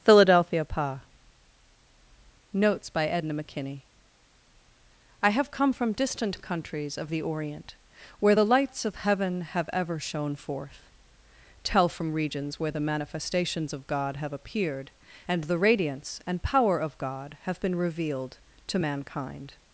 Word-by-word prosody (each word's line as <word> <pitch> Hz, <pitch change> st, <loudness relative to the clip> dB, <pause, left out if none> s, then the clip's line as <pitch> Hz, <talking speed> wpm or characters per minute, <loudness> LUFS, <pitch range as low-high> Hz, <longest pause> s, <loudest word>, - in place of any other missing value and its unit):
Philadelphia, 180 Hz, -6 st, +9 dB
Pa. 140 Hz, -3 st, -3 dB, 1.5 s
Notes 205 Hz, 0 st, +2 dB
by 160 Hz, -1 st, +1 dB
Edna 155 Hz, -1 st, -1 dB
McKinney 140 Hz, -2 st, -7 dB, 1.4 s
I 205 Hz, -, +7 dB
HAVE 280 Hz, +6 st, +1 dB
come 275 Hz, -1 st, +3 dB
from 240 Hz, -2 st, 0 dB
distant 225 Hz, -4 st, -2 dB
countries 150 Hz, -4 st, -5 dB
of 150 Hz, -, -6 dB
the 160 Hz, -1 st, -2 dB
Orient 155 Hz, -1 st, -6 dB, 0.4 s
where 205 Hz, 0 st, +7 dB
the 210 Hz, 0 st, +6 dB
lights 260 Hz, +2 st, +3 dB
of 215 Hz, -, -2 dB
heaven 195 Hz, -3 st, 0 dB
have 170 Hz, 0 st, -3 dB
ever 175 Hz, -3 st, -1 dB
shone 150 Hz, -1 st, -4 dB
forth; 140 Hz, -1 st, -9 dB, 0.8 s
tell 185 Hz, -5 st, +5 dB
from 160 Hz, -1 st, -4 dB
regions 145 Hz, -2 st, -3 dB
where 155 Hz, -1 st, -2 dB
the 155 Hz, -, -5 dB
manifestations 155 Hz, +2 st, -2 dB
of 140 Hz, -2 st, -10 dB
God 140 Hz, -1 st, -2 dB
have 145 Hz, +1 st, -6 dB
appeared 140 Hz, -, -4 dB, 0.4 s
and 175 Hz, -3 st, -1 dB
the 175 Hz, +2 st, 0 dB
radiance 170 Hz, -, +2 dB
and 180 Hz, -1 st, -3 dB
power 235 Hz, -10 st, +4 dB
of 155 Hz, -3 st, -4 dB
God 135 Hz, +3 st, -7 dB
have 185 Hz, -1 st, -4 dB
been 190 Hz, -3 st, -1 dB
revealed 160 Hz, -7 st, -3 dB, 0.3 s
to 195 Hz, -, 0 dB
mankind. 140 Hz, -3 st, -5 dB
160 Hz, 140 wpm, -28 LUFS, 145-190 Hz, 1.5 s, Philadelphia